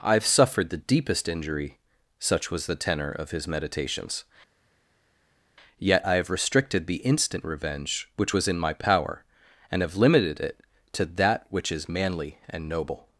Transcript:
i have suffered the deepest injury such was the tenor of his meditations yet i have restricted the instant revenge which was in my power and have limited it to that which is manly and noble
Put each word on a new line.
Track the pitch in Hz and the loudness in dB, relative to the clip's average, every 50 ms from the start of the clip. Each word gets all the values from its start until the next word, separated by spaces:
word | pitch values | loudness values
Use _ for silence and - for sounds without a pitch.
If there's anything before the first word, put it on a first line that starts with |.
i | - 104 110 | 4 4 4
have | 107 - | 4 4
suffered | - - - 135 - - - 90 80 | 4 6 6 6 6 4 -2 -2 -2
the | - 80 - - | -6 -10 0 2
deepest | 131 160 143 - 90 - - 85 | 2 2 2 0 -4 -2 -2 -4
injury | 85 82 76 78 78 73 71 69 - _ _ _ _ _ _ _ _ | -6 -4 -4 -4 -4 -4 -6 -6 -10 _ _ _ _ _ _ _ _
such | _ - - 95 82 - - | _ -2 0 0 0 0 -4
was | 90 80 - | -6 -6 -4
the | - 85 | -4 -6
tenor | - - 98 82 73 71 71 | -4 -2 -2 -2 -2 -2 -6
of | - - 78 - | -6 -8 -8 -6
his | - 80 - | -6 -6 -6
meditations | 82 80 76 73 73 - - 69 64 - - - - - - - _ _ - - _ _ _ _ _ _ _ _ _ _ _ _ _ _ _ _ _ _ _ _ _ _ - - _ _ _ | -4 -4 -4 -4 -4 -4 -6 -4 -4 -6 -8 -8 -8 -10 -10 -10 _ _ -20 -20 _ _ _ _ _ _ _ _ _ _ _ _ _ _ _ _ _ _ _ _ _ _ -20 -20 _ _ _
yet | - 95 92 90 | 2 4 4 4
i | - 98 90 | 4 2 2
have | 92 87 - | 2 2 0
restricted | 92 - - - - 135 135 - - 95 82 | -2 -2 -2 2 2 2 2 4 -2 -2 0
the | 87 87 - - | -2 -6 -2 2
instant | 127 147 151 - - - - - | 0 2 2 0 -2 -4 -6 -6
revenge | 80 80 69 - 76 73 71 71 - - - - _ _ | -6 -6 -4 -4 -6 -6 -6 -6 -6 -6 -6 -8 _ _
which | - 104 - | -2 -2 2
was | - 95 - | 2 0 2
in | 101 90 87 | 0 0 0
my | 82 78 | 0 -2
power | 78 _ - 104 98 87 76 - - - _ _ _ _ _ _ _ _ _ _ | -2 _ 4 4 4 4 4 -2 -8 -10 _ _ _ _ _ _ _ _ _ _
and | - 92 | -2 -2
have | 90 80 85 | -2 -2 2
limited | 98 113 139 170 143 98 78 76 - | 4 6 6 6 6 4 2 -2 -4
it | 80 - - _ _ _ _ _ _ _ | -6 -6 -6 _ _ _ _ _ _ _
to | - - 95 | -4 -4 -4
that | 82 85 90 95 101 117 - - _ | -2 0 2 2 2 2 0 -4 _
which | 95 92 - - | -6 -4 -4 -4
is | 82 78 - - | -6 -6 -6 -6
manly | 85 90 95 95 90 82 73 76 - _ _ - | -4 -2 -2 -2 -2 -4 -6 -8 -10 _ _ -12
and | - 85 78 78 | -10 -10 -6 -4
noble | 82 80 78 - - - - _ _ | -4 -4 -4 -4 -8 -10 -12 _ _